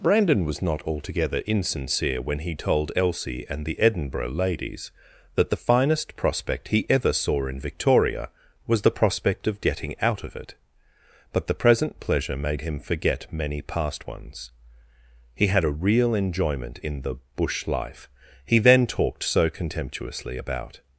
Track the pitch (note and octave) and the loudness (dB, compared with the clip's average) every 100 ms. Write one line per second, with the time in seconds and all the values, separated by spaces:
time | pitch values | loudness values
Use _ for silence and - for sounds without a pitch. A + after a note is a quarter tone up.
0 | D#3+ G#3+ G3 A#2+ D#2 D2+ F2+ D2+ - D#2 | 4 4 4 4 2 0 -2 -2 -2 -4
1 | - E2+ D#2 C#2+ - G#2+ F2+ C#2+ C2 - | -4 -2 -2 -2 -2 -2 -2 -6 -6 -4
2 | D2 B1+ C2 D2 E2 D#2 G2 D2+ D2 - | -2 -4 -4 -4 -4 -6 0 0 0 0
3 | F#2 E2+ C2 B1 - D2 D2+ - A2 F#2+ | 0 -2 -6 -8 -6 -6 -6 2 2 2
4 | C#2 B1+ A#1+ D2+ F#2 F2+ A#1 G#1 - _ | -4 -4 -4 -2 -2 -2 -6 -10 -14 _
5 | - - _ - F2+ F#2+ - B2 C#3 D#3 | -20 -20 _ -2 0 0 2 4 4 0
6 | - - D#2 - - C2 - A2 - C3 | -4 -2 0 0 -4 -6 0 0 4 2
7 | F2+ - - C#2+ C2+ C2 C#2+ - C#3 B2+ | 2 0 0 0 -2 -4 -8 -2 4 6
8 | D2 A1+ A1+ _ _ _ - A2+ A2+ - | 4 -2 -8 _ _ _ 0 4 4 4
9 | G#2 - G#2 F#2 - G2+ D#2 C#2+ D2+ - | 2 2 -2 0 -4 0 -2 -2 -8 -2
10 | A2 G#2+ C2 - - - _ _ _ _ | -2 -2 -8 -10 -12 -18 _ _ _ _
11 | _ _ _ F#2 - - A#2+ A#2+ D#3 - | _ _ _ -2 0 2 4 4 2 -4
12 | - D2+ - C2+ D2 D2+ D#2 D2 - E2 | -2 0 0 -4 -2 -2 -4 -6 -4 0
13 | E2 C2+ - D#2 D2+ D2 - E2+ D2+ - | 0 -2 -6 -4 -4 -4 -4 -2 -2 -4
14 | - G#1+ G#1+ - - _ - - _ _ | -10 -12 -12 -14 -16 _ -20 -20 _ _
15 | - - _ - G2+ F#2+ D#2+ D2 F#2+ A2+ | -20 -20 _ -2 2 4 2 0 2 2
16 | A#2+ A2 F#2+ F2+ E2 C#2 A#1 A#1+ D#2 C#2+ | 2 0 0 0 -2 -2 -6 -8 -6 -4
17 | C2 B1+ _ - D#2+ - - C2+ A#1 - | -6 -8 _ -4 -2 -2 -4 -4 -4 -12
18 | - _ - - - A#2 A2+ B2+ A#2+ - | -20 _ -20 -20 2 6 8 8 4 2
19 | C#2+ - - F#2+ E2 - D#2+ D#2 C#2 - | 0 0 0 2 2 0 -4 -4 -6 -8
20 | A#1 - - B1 C2+ B1+ A1 - _ | -10 -10 -8 -8 -6 -6 -8 -16 _